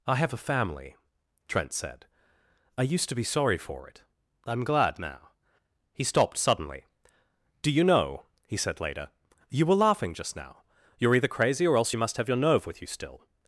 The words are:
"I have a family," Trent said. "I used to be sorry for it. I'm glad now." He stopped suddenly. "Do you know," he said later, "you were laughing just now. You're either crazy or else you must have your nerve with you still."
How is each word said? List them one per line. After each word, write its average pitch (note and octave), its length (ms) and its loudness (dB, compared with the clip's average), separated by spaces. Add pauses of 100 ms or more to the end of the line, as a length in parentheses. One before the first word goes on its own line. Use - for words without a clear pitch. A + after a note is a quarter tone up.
"I C3 80 2
have C3 180 0
a A#2+ 40 -8
family," E2 580 -4 (520)
Trent D2+ 260 -2
said. - 320 -10 (720)
"I B2+ 60 2
used D#3 260 0
to C3+ 60 -6
be A#2+ 80 -2
sorry B2 340 0
for C2+ 300 -12
it. - 160 -20 (420)
I'm A#2+ 180 -4
glad A#2 360 0
now." C#2+ 300 -12 (640)
He - 100 -6
stopped - 340 2
suddenly. D2 480 -2 (760)
"Do D3 80 0
you D3+ 140 4
know," G#2 420 2 (220)
he G#2 100 -6
said - 220 -4
later, D2 300 -8 (400)
"you C#3+ 160 2
were F3+ 100 6
laughing G#3 380 2
just - 220 -10
now. C#2 280 -14 (340)
You're A#2+ 180 4
either B2+ 120 2
crazy C3+ 400 0
or D3 100 4
else A2+ 160 2
you A#2+ 60 -2
must A2+ 200 -2
have A#2 100 -2
your B2+ 100 0
nerve C#3+ 280 2
with - 160 -12
you - 60 -14
still." - 380 -12 (220)